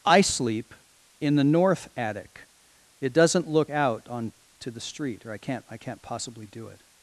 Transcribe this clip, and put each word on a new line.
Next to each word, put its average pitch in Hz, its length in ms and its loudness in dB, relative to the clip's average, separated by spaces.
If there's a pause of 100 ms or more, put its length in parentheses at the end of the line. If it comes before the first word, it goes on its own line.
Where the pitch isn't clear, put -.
"I 190 160 8
sleep 120 520 -2 (460)
in 147 160 0
the 143 80 4
north 170 520 4
attic. 107 520 -8 (520)
It 131 140 -4
doesn't 165 340 4
look 156 240 0
out 139 400 -2
on 117 240 -8 (280)
to 127 100 -10
the 113 100 -14
street; 127 440 -10
or 113 80 -10
I 104 40 -10
can't 123 320 -8
I 113 80 -14
can't 117 240 -12
possibly 113 460 -12
do 113 200 -16
it." 98 160 -20 (200)